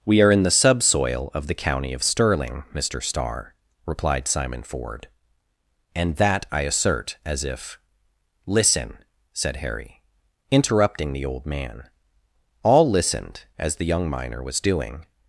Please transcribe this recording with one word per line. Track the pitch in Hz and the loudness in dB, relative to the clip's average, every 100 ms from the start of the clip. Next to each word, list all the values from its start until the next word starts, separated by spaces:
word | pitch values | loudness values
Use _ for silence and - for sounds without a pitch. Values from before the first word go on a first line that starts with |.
"We | - 107 | 4 6
are | 104 | 8
in | 101 | 6
the | 92 | 4
subsoil | - 131 123 - 73 64 62 67 | 6 4 4 2 2 0 -2 -6
of | 73 | -8
the | 71 | -6
county | 82 - 67 67 | -4 -2 -2 -4
of | 64 | -4
Stirling, | - - 113 87 62 60 - | -2 2 2 2 -2 -8 -10
Mister | 71 - 64 | -8 -6 -6
Starr," | - 69 60 58 - _ _ _ | -6 -4 -4 -8 -12 _ _ _
replied | - 76 80 67 - | -8 -4 0 -2 -2
Simon | - 65 62 | -4 -4 -8
Ford; | 58 64 58 58 - _ _ _ _ _ _ _ _ | -10 -10 -10 -12 -16 _ _ _ _ _ _ _ _
"and | 85 87 76 | -4 -2 2
that | 101 98 - | 2 2 -4
I | 73 | -4
assert | 71 - 101 65 - - 78 | -2 0 0 0 -6 -12 -8
as | 71 | -6
if," | 69 64 - - _ _ _ _ _ _ - | -6 -8 -12 -20 _ _ _ _ _ _ -2
"Listen!" | 104 104 - 57 - _ _ _ | 2 2 0 -4 -14 _ _ _
said | - 71 65 | -6 -6 -4
Harry, | 69 57 60 - _ _ _ _ _ | -6 -8 -10 -20 _ _ _ _ _
interrupting | 135 143 107 104 - 76 | 2 4 4 4 0 -6
the | 69 67 | -4 -6
old | 65 71 | -6 -6
man. | 71 64 55 65 _ _ _ _ _ _ _ | -6 -8 -12 -20 _ _ _ _ _ _ _
All | 107 139 156 | 4 6 6
listened, | 95 - 53 50 - - - | 2 2 -4 -8 -18 -20 -6
as | 76 - | -6 -2
the | |
young | 82 85 85 | 0 0 0
miner | 65 62 58 | -4 -6 -8
was | 65 - | -8 -2
doing. | 101 87 57 67 - _ | 0 0 -2 -10 -18 _